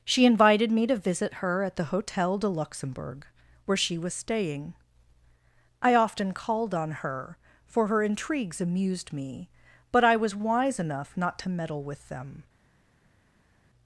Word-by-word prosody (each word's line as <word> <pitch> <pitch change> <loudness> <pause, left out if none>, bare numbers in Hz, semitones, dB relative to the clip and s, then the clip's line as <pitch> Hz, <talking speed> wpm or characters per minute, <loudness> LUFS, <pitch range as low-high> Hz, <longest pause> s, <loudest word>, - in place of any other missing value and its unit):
She 255 -1 +5
invited 220 -1 +7
me 225 +1 +3
to 270 0 +2
visit 185 0 -2
her 185 +1 -1
at 190 - -4
the 180 - -2
Hotel 185 +1 -1
de 210 - -1
Luxembourg, 145 -5 -7 0.4
where 195 -1 +1
she 175 -3 +1
was 175 +1 -5
staying. 175 -8 -4 1.1
I 245 0 +6
often 205 -4 +2
called 225 +1 -3
on 160 -2 -2
her, 150 +2 -8 0.3
for 225 -2 +1
her 215 0 +2
intrigues 210 - -3
amused 180 -1 -2
me, 140 +4 -10 0.4
but 245 0 +5
I 230 -1 +8
was 225 -2 -1
wise 235 +4 0
enough 145 -5 -6
not 175 -1 -3
to 185 - -6
meddle 160 -5 -5
with 145 0 -12
them. 140 +5 -12
185 Hz, 150 wpm, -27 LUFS, 160-220 Hz, 1.1 s, I